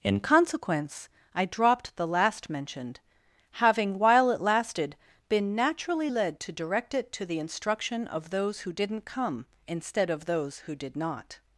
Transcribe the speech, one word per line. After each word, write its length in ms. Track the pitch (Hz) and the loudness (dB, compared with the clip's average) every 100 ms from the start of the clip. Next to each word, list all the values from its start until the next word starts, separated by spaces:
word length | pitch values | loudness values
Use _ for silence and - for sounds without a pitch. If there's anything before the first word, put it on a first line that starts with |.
In 160 | 104 98 | 2 0
consequence 880 | - 311 349 - - 156 147 - - _ _ | 6 6 6 0 -2 -2 -2 -12 -18 _ _
I 100 | 175 | -4
dropped 500 | 185 - 233 247 - | -4 2 4 4 -2
the 120 | - 170 | -6 -2
last 420 | 175 208 - - | 2 2 0 -8
mentioned, 500 | 147 139 143 123 - _ _ _ _ _ | -6 -6 -8 -10 -12 _ _ _ _ _
having, 480 | - 233 220 202 190 | 4 4 4 0 4
while 320 | 220 240 254 | 6 8 6
it 100 | 233 | 2
lasted, 540 | 196 220 233 - 143 - _ _ _ | 2 2 0 -2 -4 -4 _ _ _
been 260 | 214 202 | 0 2
naturally 540 | 214 269 330 - 330 302 | 0 0 0 -4 -2 0
led 320 | 240 185 156 | 0 0 -2
to 120 | - | -12
direct 420 | 160 165 202 247 | -8 -2 -2 0
it 160 | 269 240 | -4 -4
to 120 | - | -8
the 140 | 185 165 | -4 -4
instruction 680 | 160 - 208 214 - 233 233 | -4 -4 -2 -2 -2 -4 -4
of 240 | 160 160 | -6 -4
those 300 | 190 202 208 | -2 -2 -4
who 120 | 190 | -8
didn't 320 | 170 202 220 | -4 -4 -4
come, 400 | - 254 240 123 123 _ - | -8 -4 -4 -4 -10 _ -8
instead 420 | 170 - - 175 | -6 -4 0 0
of 160 | 156 | -2
those 340 | 165 165 143 - | 0 -2 -2 -8
who 140 | - | -10
did 220 | 143 135 139 | -10 -8 -4
not. 420 | 165 135 - - _ | -4 -4 -10 -20 _